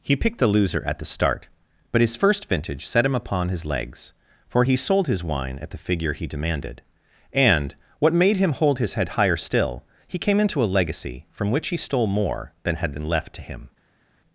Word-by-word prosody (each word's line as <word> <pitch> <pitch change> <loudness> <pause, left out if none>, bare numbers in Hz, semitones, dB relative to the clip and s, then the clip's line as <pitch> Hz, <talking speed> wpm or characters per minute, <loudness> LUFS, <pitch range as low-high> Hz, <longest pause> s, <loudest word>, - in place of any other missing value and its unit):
He 140 - +3
picked 230 - -2
a - - +6
loser 100 -3 +2
at - - -3
the - - -8
start, - - +1 0.4
but 115 - +3
his 115 -1 +4
first 205 +6 +2
vintage 75 -5 -3
set 120 +1 +3
him 135 - +1
upon 100 -7 -2
his 90 -3 -3
legs, 65 -4 -5 0.4
for 125 - +3
he 130 +1 +3
sold 195 +6 +4
his 95 -8 0
wine 70 -4 -4
at 80 - -11
the - - -10
figure 80 -4 -2
he - - -7
demanded, 75 0 -5 0.5
and, 95 - +4 0.2
what 155 +2 +3
made 190 +4 +4
him 190 -6 +2
hold 145 -2 +2
his - - +1
head - - -1
higher - - +2
still, 60 0 -1 0.2
he 180 - -7
came 205 +3 +2
into 190 -11 +2
a 110 - +1
legacy 80 -9 -1
from 105 - -3
which 145 +8 0
he 175 - -2
stole 125 -8 0
more 105 +1 -3
than 85 -1 -1
had 85 -4 -3
been 75 +2 -7
left 80 -1 -2
to - - -8
him. - - -13
105 Hz, 215 wpm, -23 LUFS, -, 0.5 s, a